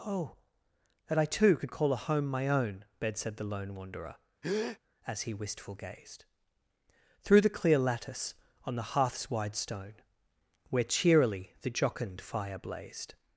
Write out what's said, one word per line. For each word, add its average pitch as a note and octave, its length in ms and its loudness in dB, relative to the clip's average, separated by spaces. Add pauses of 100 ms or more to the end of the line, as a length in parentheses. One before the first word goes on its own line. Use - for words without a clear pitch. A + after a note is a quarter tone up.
Oh! F#3+ 340 -4 (680)
that D#3 120 2
I D#3 60 4
too F#3 320 4
could C3+ 120 -6
call C#3+ 240 0
a - 20 2
home D3 300 -2
my C3+ 220 -2
own!" A2+ 380 0 (140)
bed A2 180 -2
Said A2 200 -6
the G#2+ 60 -6
lone G2 320 -4
wanderer, F#2 400 -10 (920)
as G#2+ 160 -6
he A2+ 120 -6
wistful G2+ 420 -8
gazed - 500 -14 (960)
Through G3+ 200 8
the G#3 80 4
clear D#3 280 4
lattice, B2 560 -2 (300)
on B2+ 120 -4
the A2+ 60 -2 (120)
hearth's - 360 0
wide G#2 260 -4
stone, G2+ 400 -8 (760)
Where B2 160 2
cheerily B2 760 4
the B2 80 -2
jocund A2+ 520 -2
fire G2 360 -6
blazed. F#2+ 580 -10 (220)